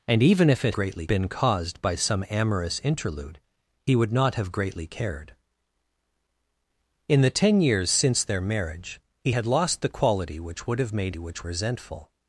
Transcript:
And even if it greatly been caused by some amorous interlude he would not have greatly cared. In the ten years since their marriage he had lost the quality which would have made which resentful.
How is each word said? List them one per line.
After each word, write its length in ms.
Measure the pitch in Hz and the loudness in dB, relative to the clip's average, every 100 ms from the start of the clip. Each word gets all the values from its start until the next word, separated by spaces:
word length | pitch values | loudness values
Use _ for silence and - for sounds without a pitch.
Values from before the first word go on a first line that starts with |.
| - | 2
And 160 | 113 | 4
even 260 | 135 196 165 | 6 6 6
if 160 | 131 | 4
it 100 | 117 | 0
greatly 360 | 101 95 87 82 | -2 -4 -6 -2
been 220 | 101 95 | 0 0
caused 520 | - 127 98 85 - | 0 0 0 -4 -4
by 140 | 95 | -4
some 300 | 87 - 101 95 | -2 -2 -2 -2
amorous 500 | 107 110 98 85 - | -2 0 0 -2 -4
interlude 580 | 135 151 104 73 73 80 _ _ _ _ - | -2 -2 -4 -8 -12 -16 _ _ _ _ 2
he 100 | 123 | 2
would 160 | 113 | 4
not 240 | 120 135 - | 2 0 -2
have 140 | 92 | -4
greatly 360 | 95 98 87 82 | -4 -4 -6 -12
cared. 480 | - 113 73 76 - _ _ _ _ _ _ _ _ _ _ _ _ _ _ _ _ - | -6 -6 -6 -14 -20 _ _ _ _ _ _ _ _ _ _ _ _ _ _ _ _ 2
In 140 | 143 | 4
the 80 | 131 | 4
ten 320 | - 202 208 | 4 4 6
years 300 | 151 101 90 | 4 2 2
since 340 | - 139 120 | 2 2 0
their 160 | - 95 | -2 -2
marriage 600 | 95 110 82 82 - - _ _ | -2 -2 -4 -8 -14 -18 _ _
he 120 | 127 | -2
had 160 | 120 110 | -2 0
lost 360 | 139 175 - | 0 0 -2
the 60 | - | -4
quality 500 | - 131 101 78 76 | 0 0 2 -4 -8
which 280 | 85 82 - | -10 -8 -6
would 100 | 120 | -4
have 140 | 123 | -2
made 240 | 104 95 87 | -2 -4 -6
which 280 | 85 82 | -10 -10
resentful. 680 | 85 87 107 123 - - - _ | -8 -4 -4 -6 -10 -16 -16 _